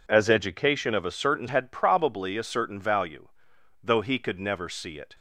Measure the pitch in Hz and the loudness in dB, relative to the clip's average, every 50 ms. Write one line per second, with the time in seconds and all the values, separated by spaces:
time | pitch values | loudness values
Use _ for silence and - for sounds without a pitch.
0 | _ - 107 107 104 110 110 107 98 98 85 - - 143 147 135 - 135 110 98 | _ 6 4 6 8 6 4 4 4 -2 -6 0 0 0 0 0 -2 0 0 0
1 | 85 90 - - - 139 151 - 113 113 131 131 127 - - - - 190 185 185 | -2 -2 -6 -2 -2 -2 -2 -2 -4 -2 -2 -2 -2 -2 -6 0 2 4 4 4
2 | 165 135 104 101 92 95 95 113 113 - - 123 113 - 101 101 95 107 104 101 | 2 0 -2 -4 -6 -4 -4 -4 -6 -4 -4 -4 -4 -4 -6 -6 -2 0 0 0
3 | 90 82 73 65 - - - - - - - - - - - - - 120 117 113 | 0 -4 -8 -16 -18 -20 -20 -20 -20 -20 -20 -20 -20 -20 -20 -12 0 2 2 2
4 | 98 120 131 120 - - 104 87 98 101 101 85 90 80 - - - 90 78 73 | 4 0 -2 -2 -2 -4 -6 -2 -2 -2 -2 -2 -4 -8 -8 -10 -10 -10 -12 -12
5 | 67 _ - - | -14 _ -18 -20